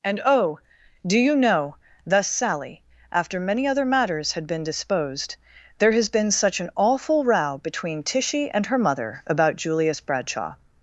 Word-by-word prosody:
"And 200 +1 -1
oh, 260 - +3 0.5
do 200 +6 +4
you 280 +5 +4
know" 180 - +2 0.3
thus 195 +2 +4
Sally, - - -2 0.3
after 175 +2 -1
many 200 +9 -1
other 275 0 +1
matters 240 - +1
had 165 -2 -7
been 160 -1 -4
disposed 155 -3 -3 0.4
"there 215 +2 +6
has 230 -1 +3
been 215 -1 0
such 195 -1 +3
an 175 - -6
awful 270 +6 +2
row 150 - +2
between 160 -1 -6
Tishy 275 - -1
and 205 -1 -1
her 265 +3 +1
mother 135 - -1
about 160 -1 +2
Julius 160 -2 -1
Bradshaw?" - - -4
195 Hz, 160 wpm, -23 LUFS, 160-240 Hz, 0.5 s, there